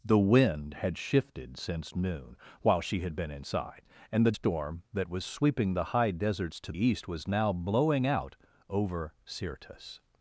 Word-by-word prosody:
The 110 -1 +6
wind 100 - +5
had - - -3
shifted 65 0 -1
since 80 -4 -6
noon, 80 -10 -4 0.3
while - - +5
she 95 - -2
had 90 -3 -5
been 85 -3 -4
inside, 70 -1 -6 0.3
and 110 +1 +5
the 115 - +6
storm 80 -4 -2
that 95 -3 -2
was 90 +1 -5
sweeping 125 -10 +1
the 90 -2 0
high 120 +1 +2
deserts 95 -2 -2
to - - -9
east 115 +4 +1
was 85 -3 -7
now 105 +1 +2
blowing 125 - +2
out 145 -1 -1 0.3
over 90 -5 -2
Syrtis. - - -10
95 Hz, 165 wpm, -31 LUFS, 80-110 Hz, 0.3 s, The